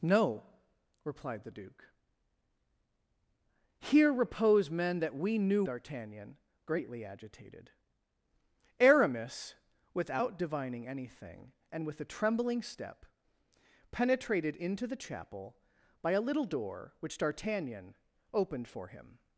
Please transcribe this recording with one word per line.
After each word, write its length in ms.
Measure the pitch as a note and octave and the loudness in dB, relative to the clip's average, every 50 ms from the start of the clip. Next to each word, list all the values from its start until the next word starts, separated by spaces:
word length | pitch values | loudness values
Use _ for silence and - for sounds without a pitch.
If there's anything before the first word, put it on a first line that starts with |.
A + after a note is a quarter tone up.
"No," 420 | - E3 F#3+ A3 G#3+ C3+ G#2+ G#2+ - - - _ _ _ _ _ _ _ _ _ _ | 4 4 4 4 4 2 0 -6 -10 -18 -20 _ _ _ _ _ _ _ _ _ _
replied 400 | D3+ C#3 - - C3+ A#2 G#2 - | -10 -10 -8 -8 -8 -8 -8 -10
the 100 | A#2+ F2+ | -12 -14
duke. 400 | G#2+ F#2+ F#2+ - - - - _ _ _ _ _ _ _ _ _ _ _ _ _ _ _ _ _ _ _ _ _ _ _ _ _ _ _ _ _ _ _ _ _ _ _ _ _ _ | -12 -14 -14 -18 -20 -20 -20 _ _ _ _ _ _ _ _ _ _ _ _ _ _ _ _ _ _ _ _ _ _ _ _ _ _ _ _ _ _ _ _ _ _ _ _ _ _
"Here 320 | - - C4+ D4+ D4+ D4 | -2 6 6 8 8 8
repose 600 | C#4 A#3+ B3 - - - A3+ A3 G#3+ G#3 F#3+ C#3+ | 6 2 0 0 0 4 6 8 8 6 6 2
men 280 | D#3+ E3+ F3 F3 F3+ F3 | -2 -2 0 0 0 0
that 140 | D#3+ D3+ A2+ | -2 -2 -2
we 240 | C3+ E3 G#3 A3+ | -2 -2 0 2
knew 260 | A3 G3 F#3+ G3 G#3 G3 | 2 2 4 4 2 2
D'Artagnan, 720 | C#3+ B2 A#2+ - - D3 B2 A2+ G#2+ G#2+ G#2+ G#2 A2+ C#3 _ _ _ _ _ _ | 0 -2 -6 -8 -10 -10 -8 -8 -10 -12 -12 -14 -14 -16 _ _ _ _ _ _
greatly 400 | - D#3 F3 B2+ A#2 A#2+ A#2 G#2+ | -4 -4 -2 -2 -6 -10 -10 -10
agitated. 680 | G2 G2+ G2 A2 G#2+ - - G#2 - - - - - _ _ _ _ _ _ _ _ _ _ _ _ _ _ _ _ _ _ _ _ _ _ | -10 -12 -12 -14 -18 -18 -18 -20 -18 -18 -20 -20 -20 _ _ _ _ _ _ _ _ _ _ _ _ _ _ _ _ _ _ _ _ _ _
Aramis, 760 | B3 C4 D4 D4+ A3+ D3 B2 A#2 A2+ C3 - - - - - _ _ _ _ _ _ _ | 10 10 10 10 8 4 2 -2 -6 -8 -10 -12 -14 -14 -16 _ _ _ _ _ _ _
without 460 | _ F3+ E3+ - C3 C3 D#3+ - G3+ E3 | _ -4 -2 0 0 -2 -2 -2 -2 -4
divining 480 | F3+ D#3 D#3 D3 C3+ B2+ B2 A#2+ A#2 | -4 -4 -2 -4 -4 -6 -6 -8 -8
anything, 680 | B2 C3+ C3+ B2+ B2 - - - E2+ F2 F#2+ F#2+ B2+ _ _ _ _ | -8 -8 -8 -10 -12 -14 -16 -16 -16 -16 -16 -18 -20 _ _ _ _
and 120 | - D#3+ D#3+ | -8 -6 -6
with 160 | D3+ D3 - | -6 -6 -6
a 100 | D3 - | -10 -10
trembling 520 | - - G#3+ G#3+ A3+ A3+ A#3+ A#3+ A#3+ A#3+ | -4 0 0 2 2 2 0 0 -2 -2
step, 440 | A3 - - - A2 F#2+ - _ - - _ _ _ _ _ _ _ _ _ _ _ _ _ _ _ _ | -4 -8 -10 -10 -12 -12 -12 _ -20 -20 _ _ _ _ _ _ _ _ _ _ _ _ _ _ _ _
penetrated 680 | - - B3 B3 C4 B3+ - - A3 F3 D#3 D#3 D3+ | -2 0 2 2 2 2 2 0 0 0 0 0 -4
into 300 | - E3+ F3 G3+ G3 B3 | -2 -4 -4 -2 -2 -4
the 100 | A3+ C4 | -6 -6
chapel 640 | - - - C#3+ F2 E2+ _ - G2 F#2+ G#2+ - _ _ _ _ _ _ _ _ _ | -8 -8 -8 -8 -8 -8 _ -10 -10 -10 -12 -14 _ _ _ _ _ _ _ _ _
by 120 | - E3 | 0 2
a 80 | F#3 G3+ | 2 2
little 240 | A#3 B3 D4 D#4 C#4 | 2 2 0 0 0
door 500 | G3 - C3 G#2+ F#2+ F#2 F#2 - - _ _ | 0 -2 -2 -2 -2 -6 -8 -12 -14 _ _
which 180 | - D#3 - - | -10 -8 -4 -2
D'Artagnan 800 | E3+ D3+ D3+ - - A3 G#3+ G3+ D#3+ B2+ A2+ G2+ F#2 F#2+ - _ _ _ _ _ _ _ | -2 -2 -2 -2 -4 -4 -2 -2 -4 -4 -8 -10 -12 -16 -20 _ _ _ _ _ _ _
opened 360 | - G#3+ F#3+ - D#3 B2+ A#2+ - | 0 0 0 0 -2 -8 -8 -8
for 180 | - A2+ F#2 - | -10 -12 -12 -12
him. 300 | - C#2+ A#1+ - - _ _ _ _ | -14 -18 -20 -20 -20 _ _ _ _